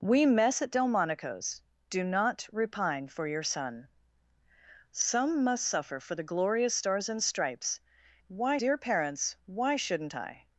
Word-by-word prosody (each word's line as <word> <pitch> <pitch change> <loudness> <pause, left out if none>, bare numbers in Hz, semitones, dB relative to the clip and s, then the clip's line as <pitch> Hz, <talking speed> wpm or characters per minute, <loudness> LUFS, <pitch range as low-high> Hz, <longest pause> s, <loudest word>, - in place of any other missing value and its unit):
We 250 +9 +6
mess 245 +2 +5
at 260 - -4
Delmonico's. 225 -11 0 0.3
Do 185 -1 0
not 195 +6 +1
repine 200 -10 -2
for 155 +3 -6
your 155 +1 -3
son. 130 -5 -3 1.0
Some 270 +5 +2
must 250 -1 +2
suffer 145 - -2
for 175 +6 -7
the 165 -1 -6
glorious 210 +8 +1
Stars 195 -2 +1
and 220 0 -4
Stripes, - - 0 0.5
why 245 +9 0
dear 275 +2 +2
parents, 150 - 0
why 245 +9 0
shouldn't 165 - -2
I? - - -9
205 Hz, 140 wpm, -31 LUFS, 160-245 Hz, 1.0 s, We